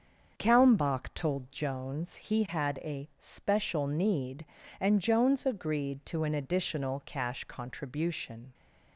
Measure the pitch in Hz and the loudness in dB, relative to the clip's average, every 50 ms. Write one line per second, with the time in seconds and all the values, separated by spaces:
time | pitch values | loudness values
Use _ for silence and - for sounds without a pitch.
0 | _ _ _ _ _ _ _ _ - 214 233 247 262 262 233 156 147 143 135 127 | _ _ _ _ _ _ _ _ 4 6 8 8 8 8 8 6 4 2 0 -2
1 | - - _ - - 156 139 139 127 - - - 151 139 135 131 131 131 135 151 | -4 -8 _ -2 0 0 0 -2 -6 -10 -6 -4 -2 -2 -2 -4 -4 -4 -4 -4
2 | 170 - - - - - 214 220 214 - - 165 147 143 143 - - 151 147 139 | -4 -6 -8 -14 -4 0 0 0 0 0 0 0 0 0 -2 -4 -6 -6 -6 -6
3 | 143 - _ _ - - - - - - 202 214 - - - 156 143 139 147 156 | -8 -10 _ _ -6 -4 -4 -2 0 0 0 2 0 -2 -2 -2 0 0 0 2
4 | 185 214 196 143 131 127 131 143 156 _ - - - - - - 190 202 208 202 | 2 2 2 0 0 -4 -8 -10 -14 _ -18 -20 -20 -20 -8 -2 2 2 2 2
5 | - 233 220 226 247 262 277 262 - 269 233 180 - 156 156 147 143 139 139 139 | 4 2 2 4 4 4 2 2 0 -2 -4 -2 -2 -2 0 0 -2 -2 -4 -6
6 | _ - - 160 156 151 151 147 139 - 170 185 - - - 147 139 131 131 143 | _ -4 -2 -2 0 0 0 -2 0 0 0 0 0 -2 -4 -2 -2 -2 -4 -6
7 | _ - - 143 127 123 127 - - - - - 123 123 - - 143 131 127 147 | _ -8 -4 -4 -4 -2 -4 -8 -10 -12 -8 -8 -8 -8 -8 -8 -10 -6 -4 -2
8 | 160 175 165 - - - 113 113 120 131 - _ _ _ _ _ _ _ _ | -2 -2 -2 -4 -8 -10 -10 -12 -12 -16 -18 _ _ _ _ _ _ _ _